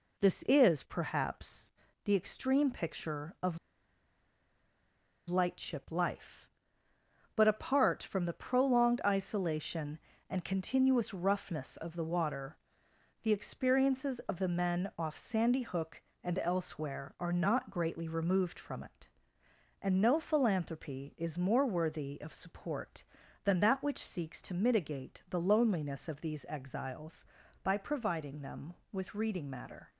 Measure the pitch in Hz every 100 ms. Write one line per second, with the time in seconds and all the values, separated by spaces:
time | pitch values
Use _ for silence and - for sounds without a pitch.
0 | _ _ 196 - - 285 226 151 - -
1 | 156 151 135 - - - - _ _ _
2 | - 202 - - 262 269 294 - 160 -
3 | - 147 147 - 185 165 _ _ _ _
4 | _ _ _ _ _ _ _ _ _ _
5 | _ _ - 180 180 - - 170 - 165
6 | 175 - - - - _ _ _ _ _
7 | _ _ _ - 214 208 - 277 208 -
8 | - 190 175 - - 254 269 240 240 240
9 | 202 196 - 202 180 156 - 165 147 156
10 | _ _ _ 190 - 190 - 269 262 254
11 | - 180 185 202 - 160 - - 170 170
12 | 160 175 156 139 139 - _ _ _ _
13 | _ _ 220 202 - - 254 262 269 262
14 | 277 247 - 175 185 175 180 175 190 -
15 | 160 - - 220 233 262 233 175 160 -
16 | _ _ 180 170 - 185 - - 151 139
17 | 139 - 175 175 180 233 - 175 165 165
18 | 165 160 165 190 180 - - 131 143 _
19 | - _ _ _ _ _ _ _ 196 185
20 | 214 320 - 302 247 190 165 160 - 135
21 | 139 - 165 156 180 240 277 180 160 156
22 | 139 143 160 - - - 175 139 - -
23 | - - - _ - 185 208 262 285 269
24 | - - 160 - - 180 226 226 156 139
25 | 131 - - 175 175 214 233 175 143 139
26 | - 143 160 151 147 147 131 139 131 127
27 | 160 - - - - - 190 202 - 294
28 | 220 165 147 147 139 135 143 - _ 190
29 | - 208 220 185 143 127 113 151 -